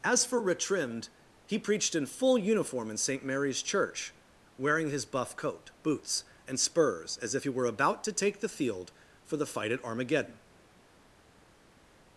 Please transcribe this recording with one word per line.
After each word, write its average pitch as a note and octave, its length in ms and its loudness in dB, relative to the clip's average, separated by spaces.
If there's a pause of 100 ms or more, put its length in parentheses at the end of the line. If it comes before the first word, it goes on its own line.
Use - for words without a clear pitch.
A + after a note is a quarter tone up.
As B3 220 4
for A#3+ 160 0
Retrimmed, E3 680 0 (380)
he G#3+ 120 0
preached - 340 0
in D3 140 0
full B3+ 300 4
uniform F3 520 0
in A2 80 -6
Saint C3+ 260 -2
Mary's C3+ 380 0
Church, - 540 -2 (420)
wearing D3+ 320 2
his C3+ 160 -2
buff B2 300 -4
coat, - 360 -6 (120)
boots, - 400 0 (240)
and C3 120 -4
spurs, A2+ 600 2
as A#2+ 160 -4
if C3 100 -2
he C#3+ 60 -2
were B2 160 0
about C#3 400 2
to G#3+ 80 -2
take G3 280 -2
the A3 80 -4
field G#2 440 -4 (320)
for - 120 -4
the C#3+ 100 -2
fight A2 260 -4
at C3+ 120 -4
Armageddon. B2 560 -2 (1800)